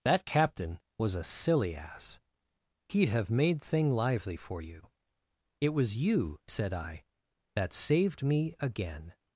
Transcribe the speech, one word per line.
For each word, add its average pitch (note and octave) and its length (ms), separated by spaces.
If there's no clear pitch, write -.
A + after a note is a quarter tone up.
That D#3 220
captain F#2+ 540
was G#2 180
a E2+ 80
silly A2+ 520
ass. - 440
He'd G3 200
have G#2 200
made D3 320
thing D#3 300
lively A2+ 440
for E2+ 260
you." D#2+ 280
"It D3 100
was C3 260
you," B2 520
said G2 260
I, D#2 300
"that F#2+ 180
saved F3 500
me D3+ 360
again." F2 540